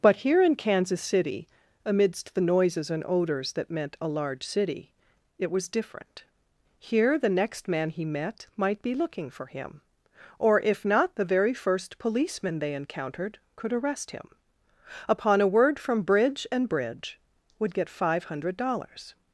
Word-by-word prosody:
But 210 -3 +8
here 315 +8 +5
in 340 -5 +6
Kansas 185 -6 +1
City, 180 -2 -1 0.4
amidst 200 -3 +1
the 190 - 0
noises 175 -3 +2
and 160 -1 -3
odors 165 -7 0
that - - -5
meant 155 -3 -6
a 165 - -3
large 145 -4 -4
city, 205 -1 -3 0.4
it 180 -3 -3
was 185 -1 -1
different. 225 +2 -7 0.6
Here 240 +7 +3
the 235 -6 +2
next 195 +3 -1
man 160 -3 -1
he 165 0 -6
met 155 +8 -5
might 205 +1 0
be 245 +2 -3
looking 335 +3 -4
for - - -12
him, - - -12 0.6
or 215 -2 +6
if 210 -2 +1
not 215 - +3
the 205 - 0
very 190 +6 +3
first 190 -5 -2
policeman 230 - -2
they 145 -1 -3
encountered 140 +7 -7 0.2
could 225 0 -6
arrest 285 +4 -2
him - - -13 0.8
upon 205 -2 +4
a 200 - +6
word 250 +9 +5
from 235 -5 0
Bridge 220 +9 +3
and 250 -1 0
Bridge - - -4 0.4
would 215 -5 -2
get 185 -3 -2
five 170 -1 -1
hundred 170 +4 -5
dollars. 255 0 -5
195 Hz, 165 wpm, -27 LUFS, 170-225 Hz, 0.8 s, But